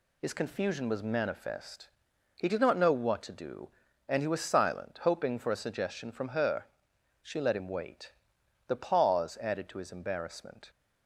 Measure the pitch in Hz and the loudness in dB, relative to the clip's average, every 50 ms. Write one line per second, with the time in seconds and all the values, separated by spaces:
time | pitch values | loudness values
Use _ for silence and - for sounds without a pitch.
0 | _ _ _ _ - 143 - - 156 135 - - 196 202 170 143 131 113 110 101 | _ _ _ _ -6 -6 -2 -2 -4 -4 -2 0 0 0 0 0 0 0 0 0
1 | 104 110 110 117 110 98 85 - - - 52 - - - - - - _ _ _ | 0 0 0 2 2 0 -2 -4 -6 -6 -6 -6 -8 -14 -18 -18 -20 _ _ _
2 | _ _ _ _ _ _ _ - - 180 208 220 269 254 196 180 180 170 147 123 | _ _ _ _ _ _ _ -4 0 0 2 4 4 4 6 6 6 6 6 4
3 | 120 117 107 98 - - 95 85 85 71 60 50 - - _ _ _ _ _ _ | 2 0 0 0 -2 -12 -12 -10 -10 -10 -10 -10 -12 -16 _ _ _ _ _ _
4 | _ - 135 139 143 151 165 160 - - - 147 107 87 - 50 - - - - | _ 0 0 0 2 0 -2 -2 0 4 6 6 6 6 2 -2 -8 -12 -16 0
5 | - 170 170 170 147 131 120 117 - 120 107 - - 117 - - 95 87 - - | 2 2 2 4 0 -2 -2 -2 0 -2 -2 0 -2 -6 -2 -2 -4 -4 -4 -8
6 | - 117 - - 131 127 127 156 151 113 80 58 - _ _ _ _ _ _ _ | -10 -12 -6 -6 -8 -4 0 0 2 2 0 -2 -6 _ _ _ _ _ _ _
7 | _ _ _ _ _ - - 160 143 123 104 101 95 92 95 90 85 - - _ | _ _ _ _ _ -8 -6 0 2 2 2 0 -2 -4 -4 -6 -6 -6 -12 _
8 | - - _ _ _ _ _ _ _ _ _ _ _ - 127 127 - - 190 180 | -20 -20 _ _ _ _ _ _ _ _ _ _ _ -4 -4 -4 0 2 4 6
9 | 151 101 92 87 82 80 - - 113 110 101 95 92 - - 98 90 - 92 90 | 6 6 4 4 2 -2 -6 -4 -2 -2 -2 -2 -4 -8 -8 -10 -8 -8 -10 -8
10 | 87 101 95 87 85 85 - - - - - - - - _ _ _ _ _ _ | -4 -4 -4 -4 -4 -8 -10 -12 -16 -16 -18 -18 -20 -20 _ _ _ _ _ _
11 | _ | _